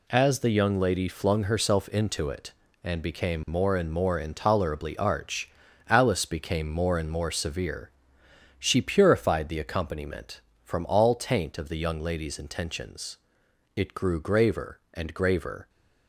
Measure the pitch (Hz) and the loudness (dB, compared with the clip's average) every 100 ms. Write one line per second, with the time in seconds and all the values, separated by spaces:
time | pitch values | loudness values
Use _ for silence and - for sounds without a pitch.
0 | _ 120 139 127 120 104 101 98 92 90 | _ 2 4 2 2 4 4 4 2 2
1 | 90 - 98 107 98 113 - 98 - 104 | -2 0 2 2 0 0 2 2 2 -2
2 | 107 - 73 57 - _ _ _ - 85 | -2 -2 -4 -6 -14 _ _ _ -6 -4
3 | 85 - 95 82 78 85 98 92 82 80 | -4 -2 -2 -2 -2 0 0 0 -2 0
4 | 92 85 76 78 107 107 85 76 78 - | 0 0 -4 -2 2 4 2 -2 -6 -2
5 | 101 82 - - - _ - _ - 113 | -2 -2 -6 -8 -10 _ -20 _ 2 4
6 | 131 92 - 82 - 82 78 80 90 85 | 6 2 -2 -6 -4 -4 -2 -2 0 0
7 | 80 82 82 - 85 73 87 67 - _ | -2 -4 -4 -4 -4 -4 -4 -6 -12 _
8 | _ _ _ - - _ - 127 - - | _ _ _ -20 -20 _ 2 2 2 6
9 | 196 127 - 80 78 80 76 98 78 76 | 6 6 4 0 -2 -6 -4 -4 -4 -6
10 | 73 65 - - _ _ - 87 87 98 | -8 -12 -14 -20 _ _ -6 -6 2 4
11 | 113 120 - 120 80 - 76 80 82 80 | 6 4 0 -2 -2 -8 -6 -4 -2 -2
12 | 82 82 78 - 73 - 85 - 55 50 | -4 -4 -6 -8 -10 -8 -6 -8 -10 -12
13 | - - _ _ _ _ _ - 95 - | -14 -14 _ _ _ _ _ -4 -4 -2
14 | 95 82 73 107 117 90 65 - _ - | -2 -2 0 2 4 0 -8 -16 _ -10
15 | 80 80 92 90 - 50 - _ _ _ | -8 0 0 0 -2 -12 -16 _ _ _